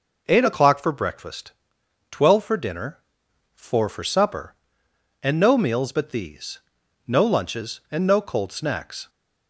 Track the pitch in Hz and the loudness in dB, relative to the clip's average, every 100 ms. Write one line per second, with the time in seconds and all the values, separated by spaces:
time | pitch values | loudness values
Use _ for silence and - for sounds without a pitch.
0 | _ _ - 196 254 - 143 139 175 135 | _ _ 0 2 2 4 4 4 -2 -2
1 | 92 - 80 - - _ _ _ _ _ | -6 -6 -14 -16 -18 _ _ _ _ _
2 | _ - 147 208 - 214 113 87 117 - | _ 4 6 6 2 -6 -4 -8 -10 -12
3 | _ _ _ _ _ _ - 117 104 - | _ _ _ _ _ _ -4 -2 -2 -4
4 | - 190 202 80 73 _ _ _ _ _ | -4 0 0 -2 -12 _ _ _ _ _
5 | _ _ 135 156 202 269 147 117 135 160 | _ _ -4 2 4 4 2 0 -2 -4
6 | 151 120 85 76 - - _ _ _ _ | -4 -8 -8 -14 -18 -18 _ _ _ _
7 | - 123 226 151 90 117 110 - _ 156 | -2 0 2 0 -2 -10 -10 -14 _ -4
8 | 185 202 208 117 98 - 151 95 - - | 2 0 0 -4 -4 -6 -6 -6 -10 -18
9 | - _ _ _ | -18 _ _ _